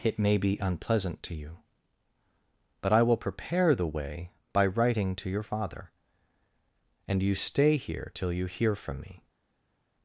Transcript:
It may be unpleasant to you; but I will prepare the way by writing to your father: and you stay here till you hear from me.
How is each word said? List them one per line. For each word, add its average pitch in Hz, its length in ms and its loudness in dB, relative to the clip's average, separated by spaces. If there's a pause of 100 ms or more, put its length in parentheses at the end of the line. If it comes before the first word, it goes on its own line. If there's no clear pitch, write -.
It 113 140 0
may 104 200 4
be 98 200 2
unpleasant 92 640 -2
to 87 120 -6
you; 78 240 -10 (1200)
but 98 100 0
I 113 120 6
will 117 140 4
prepare 165 580 0
the 92 120 0
way 76 440 -6 (200)
by 98 140 4
writing 104 520 0
to - 120 -6
your 101 140 -2
father: - 480 -8 (1160)
and 98 140 2
you 98 140 4
stay 147 420 2
here 78 380 -8
till 90 160 -2
you 90 160 -2
hear 110 280 0
from 69 260 -8
me. - 220 -18 (800)